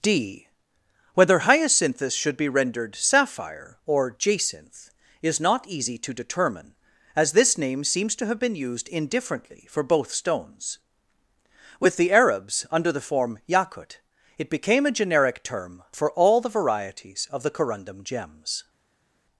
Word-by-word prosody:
D. 195 - -1 0.7
Whether 185 -1 +6
hyacinthus 255 - +4
should 150 -3 -1
be 150 +2 -1
rendered 120 -5 -2
"sapphire" 275 -1 +1
or 140 -3 +1
"jacinth" 205 +7 -2 0.3
is 160 -1 0
not 220 +10 +1
easy 125 - -5
to - - -7
determine, - - -4 0.4
as 155 0 +3
this 235 +3 +7
name 135 -3 -4
seems 195 +9 0
to 240 - -5
have 230 0 -3
been 245 -3 -1
used 120 -6 -7
indifferently 185 - -6
for - - -3
both - - +1
stones; - - -4 1.0
with 185 -1 +3
the 175 +1 +2
Arabs, 100 - +4
under 165 +1 +1
the 145 -3 -6
form 125 -6 -3
yakut, 190 - -1 0.4
it - - -6
became 220 - +2
a 290 - +2
generic 160 - +1
term 90 -1 -9
for 150 0 -1
all 200 +7 +5
the 250 - -4
varieties 100 - -4
of - - -8
the - - -2
corundum 100 -1 -6
gems. 85 - -7
160 Hz, 140 wpm, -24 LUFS, -, 1.0 s, this